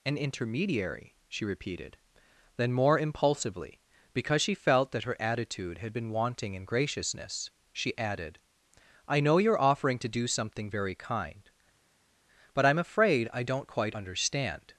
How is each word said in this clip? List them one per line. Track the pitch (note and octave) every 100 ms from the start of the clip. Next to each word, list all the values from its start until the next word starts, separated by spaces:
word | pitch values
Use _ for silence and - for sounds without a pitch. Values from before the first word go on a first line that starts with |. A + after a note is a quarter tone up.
"An | C#3 D3
intermediary?" | C#3 - A#2 A#2+ G3 B2 F2+ - - _ _
she | -
repeated. | G#2+ F#2 - E2+ - - _ _ _ _ _ -
Then | A#2+
more | B2 C3+ D3+
impulsively, | D#3 - C#3+ D3 A#2 G2 D2+ - _ _ _
because | C3 - D3+
she | -
felt | G3 - C3 C3+
that | A#2
her | B2 -
attitude | A2 A#2 A#2 - F2+ E2+
had | A#2
been | A#2 A2+
wanting | A2 A#2+ A#2+ G#2+
in | F#2+
graciousness, | F#2+ A#2 C#3+ - - - - - - _ _
she | - C3 -
added, | A2 G2 D#2+ - _ _ _ - _ - -
"I | D3
know | D3 E3
you're | A3 G#3+
offering | C#3 C#3 C#3 B2
to | A#2+
do | A#2
something | A#2+ - A2+ - G#2+
very | G#2 G2
kind, | F2+ - A2+ E2 G#2 - _ _ _ _ _ _ _ _ _ -
but | - C#3
I'm | D3+
afraid | E3+ - G#3+ C#3 A2+
I | B2
don't | B2 C3 -
quite | - G#2+
understand." | A2 F#2+ F2+ - C#3+ A#2+ D2 -